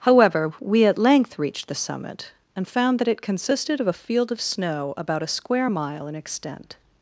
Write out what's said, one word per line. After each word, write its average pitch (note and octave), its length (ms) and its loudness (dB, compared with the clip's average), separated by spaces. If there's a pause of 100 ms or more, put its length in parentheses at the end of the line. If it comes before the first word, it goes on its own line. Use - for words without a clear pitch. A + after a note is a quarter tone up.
However, G3 580 6
we A3 260 2
at G3+ 120 4
length C4 400 4
reached C#3+ 300 -6
the D3 80 -8
summit, - 560 -10 (240)
and F#3 120 -4
found B3 300 0
that A3+ 100 0
it A3 140 -2
consisted C4+ 580 -2
of A#3 80 0
a F3 140 -2
field A#3+ 300 -2
of A#3 100 -6
snow D3+ 560 -4
about D#3 260 -4
a D#3+ 60 -6
square B3 400 -2
mile D3+ 400 -4
in D3+ 80 -10
extent. - 640 -12 (260)